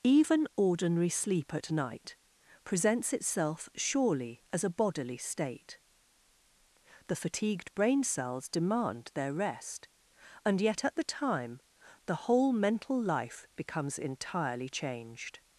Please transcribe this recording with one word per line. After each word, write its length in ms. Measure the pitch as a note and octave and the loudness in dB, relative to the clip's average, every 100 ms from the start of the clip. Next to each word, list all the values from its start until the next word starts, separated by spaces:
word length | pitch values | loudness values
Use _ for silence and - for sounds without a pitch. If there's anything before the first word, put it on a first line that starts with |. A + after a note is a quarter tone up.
Even 440 | B3 C#4+ D4+ D#4+ D#4 | 8 8 8 4 2
ordinary 540 | - G3 F3 E3+ E3+ F3 | 2 4 4 4 4 2
sleep 440 | - G#3+ F#3 - | 2 2 0 0
at 180 | D#3 - | -6 -2
night 440 | D#3 B2+ - - - _ _ _ - | -2 -2 -6 -14 -20 _ _ _ -20
presents 500 | - F#3 G#3+ A#3 - | -4 2 4 2 -2
itself 560 | - - - D#3 D#3+ - | -2 -2 0 -2 -2 -10
surely 680 | - - C#4 B3+ C#3+ A#2+ A#2 _ | -6 -2 2 2 0 -4 -10 _
as 120 | F3 | -2
a 60 | G3+ | -2
bodily 480 | E3+ G#3+ D#3 B2 B2 | 0 0 0 -6 -6
state 640 | - - C#3+ A#2 - - _ _ _ _ _ _ _ _ _ _ _ - - | -6 -4 -4 -6 -14 -20 _ _ _ _ _ _ _ _ _ _ _ -20 -6
the 80 | |
fatigued 580 | F3 E3 - G#3+ G3 - | -4 -2 -2 -2 -2 -6
brain 280 | - G#3+ C#4 | 0 2 4
cells 460 | B3 - B2+ B2+ - | 2 -2 -4 -6 -4
demand 600 | E3+ F3 A#3 F#3+ A#2 - | -2 0 0 0 -4 -8
their 200 | - C#3 | -4 -4
rest, 540 | D3 G3 A#2 - - - _ _ _ - - | -2 -4 -4 -12 -14 -16 _ _ _ -20 -2
and 160 | G#3+ F#3+ | 0 4
yet 220 | G#3+ G#3+ | 2 2
at 120 | - | -2
the 80 | - | -2
time 580 | - - C#4 D#3+ A#2+ A#2+ _ _ - - | -4 -2 -2 0 -4 -10 _ _ -20 -14
the 100 | - | -4
whole 360 | E3 - B3 C4+ | -4 4 4 6
mental 500 | A#3 G3+ A3 - C4 | 4 2 2 0 -2
life 460 | G#3 D3 A#2+ - - | 2 0 -2 -12 -16
becomes 420 | - - D#3+ C#3+ - | -10 -6 -4 -4 -4
entirely 720 | C#3+ C3 - F3+ C#3+ A#2+ C3 | -6 -6 -4 -2 -2 -2 -6
changed. 720 | - C#3+ A#2+ A#2 A2+ - - _ | -4 -4 -6 -10 -12 -14 -14 _